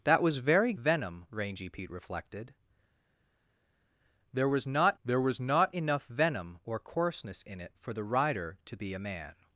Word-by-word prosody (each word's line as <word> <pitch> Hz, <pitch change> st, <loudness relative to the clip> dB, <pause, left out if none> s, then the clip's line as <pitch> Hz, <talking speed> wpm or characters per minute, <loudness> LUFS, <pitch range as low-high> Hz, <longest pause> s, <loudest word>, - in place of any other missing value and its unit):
That 160 Hz, +3 st, +6 dB
was 160 Hz, -5 st, +3 dB
very 185 Hz, -, +5 dB
venom, 115 Hz, -, 0 dB
Rangy 100 Hz, -3 st, -6 dB
Pete 95 Hz, 0 st, -11 dB
reflected. 90 Hz, +1 st, -10 dB, 1.8 s
There 130 Hz, +1 st, +2 dB
was 140 Hz, 0 st, +1 dB
not 165 Hz, +9 st, +4 dB
there 125 Hz, +1 st, +2 dB
was 130 Hz, 0 st, +1 dB
not 160 Hz, +9 st, +4 dB
enough 150 Hz, -5 st, -1 dB
venom 120 Hz, -, 0 dB
or 115 Hz, -1 st, -5 dB
coarseness 165 Hz, -, -3 dB
in 100 Hz, -3 st, -13 dB
it 85 Hz, -1 st, -13 dB
for 115 Hz, +3 st, -9 dB
the 110 Hz, -, -5 dB
rider 105 Hz, -, 0 dB
to -, -, -10 dB
be 100 Hz, -2 st, -7 dB
a 95 Hz, -, -6 dB
man. 95 Hz, -6 st, -8 dB
125 Hz, 165 wpm, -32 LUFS, 95-155 Hz, 1.8 s, That